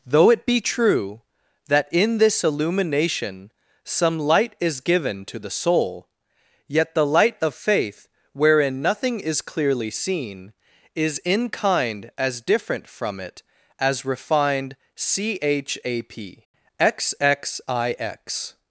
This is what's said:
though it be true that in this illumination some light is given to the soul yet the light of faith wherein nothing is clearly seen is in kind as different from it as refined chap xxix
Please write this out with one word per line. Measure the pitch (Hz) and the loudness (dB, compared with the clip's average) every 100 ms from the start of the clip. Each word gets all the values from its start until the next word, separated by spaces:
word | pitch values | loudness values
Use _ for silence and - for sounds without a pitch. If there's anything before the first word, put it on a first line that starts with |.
though | 127 147 190 | 4 6 6
it | 233 | 6
be | - 240 | 2 0
true | - - 233 143 98 107 _ _ _ _ - | 0 2 2 2 -2 -10 _ _ _ _ 2
that | 147 - | 2 2
in | 170 220 226 | 0 0 4
this | 220 - | 2 4
illumination | 165 147 160 190 180 143 170 - 107 95 101 _ _ _ | 0 0 -2 0 0 0 0 -4 -8 -10 -18 _ _ _
some | - - 165 160 | -8 0 0 0
light | 147 170 233 _ | 2 2 2 _
is | 175 135 | -4 -2
given | - 175 139 98 | 0 0 0 -6
to | 98 113 | -10 -12
the | 98 | -8
soul | - 165 175 98 90 _ _ _ _ _ _ _ | -4 0 2 0 -6 _ _ _ _ _ _ _
yet | 147 160 | 0 0
the | 160 | 0
light | 147 156 226 - | 2 4 2 2
of | 160 | -4
faith | - - 202 110 - _ _ _ | -2 0 0 0 -8 _ _ _
wherein | 139 151 156 139 131 | 0 4 4 2 0
nothing | 151 208 254 240 | -2 0 -4 -4
is | 156 151 | -4 -4
clearly | - - 143 131 110 | -6 -2 0 0 -2
seen | - - 185 117 95 95 _ _ _ _ | -4 -4 -4 -6 -10 -16 _ _ _ _
is | - 156 143 | -4 -4 -2
in | 180 202 240 | -2 0 -2
kind | - 202 175 120 104 107 - | -2 0 2 0 -4 -12 -4
as | 131 120 | -4 -4
different | 117 220 - 120 - | 0 0 0 -6 -8
from | - 113 98 | -8 -6 -6
it | 92 - _ _ _ _ | -10 -14 _ _ _ _
as | 135 131 | -2 -2
refined | 131 127 - 156 143 139 135 131 _ | -4 -6 0 2 2 0 -6 -14 _
chap | - - - 214 202 147 143 135 - 127 120 113 - 98 - _ _ _ _ | -8 -4 -2 -4 -2 0 -2 -2 -6 -4 -4 -6 -12 -12 -14 _ _ _ _
xxix | 180 - - - 143 143 - - - 123 120 120 113 - - - - _ _ | 0 2 -8 0 0 0 -4 -10 -4 -2 -2 -2 -6 -8 -10 -10 -10 _ _